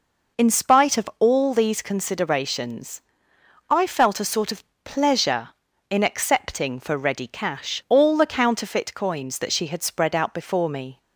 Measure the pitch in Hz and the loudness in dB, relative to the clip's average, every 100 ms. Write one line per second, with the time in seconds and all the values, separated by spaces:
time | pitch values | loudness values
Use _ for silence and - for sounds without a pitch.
0 | _ _ _ - 233 - - 262 285 - | _ _ _ 2 2 2 6 6 6 0
1 | - _ 226 262 269 233 220 214 - 202 | -4 _ 4 4 2 2 0 -2 -4 -6
2 | - 180 165 143 139 - 123 117 - - | -4 -4 0 -2 -2 -6 -6 -10 -14 -16
3 | _ _ _ _ _ _ _ 311 370 - | _ _ _ _ _ _ _ 0 0 2
4 | 233 190 208 220 208 208 _ _ - - | 2 2 -4 -2 -4 -8 _ _ -8 0
5 | 285 254 - 123 120 _ _ _ _ 202 | 2 2 0 -2 -6 _ _ _ _ 0
6 | 208 - - 285 - - 139 127 - 143 | 0 -2 0 0 -2 -6 -6 -6 -4 -2
7 | 139 131 123 - 196 139 - - _ 262 | -2 -2 -10 -6 -8 -6 -10 -10 _ 4
8 | 302 311 302 - 240 226 208 208 - - | 6 4 0 2 0 0 -2 -4 -6 -6
9 | 196 156 131 - - - 170 170 - - | -4 -4 -8 -8 -4 -4 -4 -4 -6 -2
10 | 160 165 156 175 - 185 170 139 131 135 | 0 0 -2 -6 -4 -2 -2 -4 -10 -16
11 | _ | _